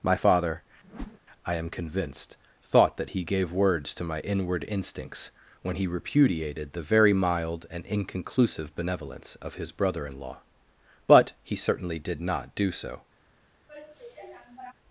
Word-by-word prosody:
My - - +4
Father, 85 -2 +3 0.8
I 85 - -1
am 85 0 -4
convinced, 85 -4 -5 0.3
thought - - +5
that - - -5
he 90 -2 -3
gave 95 -1 -1
words 95 -6 +2
to 85 - -6
my 80 -2 -4
inward 90 -6 -2
instincts 100 -3 -2 0.3
when 90 0 -4
he 95 -1 -1
repudiated 80 - +1
the 85 - -5
very 110 +5 +6
mild 85 -3 0
and 85 +1 -9
inconclusive 100 - -1
benevolence 85 -5 -5
of - - -11
his - - -8
brother 70 - -1
in 70 -1 -11
law. 70 -2 -11 0.6
But - - +9
he - - -5
certainly 85 -2 0
did 80 +1 -6
not 90 +1 -4
do 100 -3 0
so. - - -7
85 Hz, 140 wpm, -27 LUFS, 80-95 Hz, 0.8 s, But